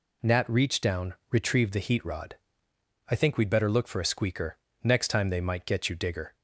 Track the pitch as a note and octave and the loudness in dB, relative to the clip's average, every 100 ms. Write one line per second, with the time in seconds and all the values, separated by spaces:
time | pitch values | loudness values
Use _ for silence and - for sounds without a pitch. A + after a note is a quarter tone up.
0 | _ _ A2+ A#2+ A#2+ A#2 C3+ - G#2+ F#2 | _ _ 2 2 2 2 2 0 0 0
1 | F#2 - _ A#2+ - B2+ A2 G2+ - A#2+ | -4 -10 _ 0 2 2 2 0 0 -2
2 | E2+ D#2 D#2 - _ _ _ _ _ _ | -2 -8 -10 -16 _ _ _ _ _ _
3 | - A#2+ D#3 B2+ G#2 A2 G#2+ A2+ - G2 | -4 0 2 2 2 2 4 0 0 -4
4 | E2+ - G2 - D#2+ - _ _ A#2 B2 | -4 -2 -4 -4 -8 -8 _ _ 0 2
5 | - G#2+ G2 F2+ F2+ F2+ - G2 - E2+ | 2 0 0 0 -2 -4 -2 -2 -2 -4
6 | F2+ E2 D#2 _ | -4 -4 -10 _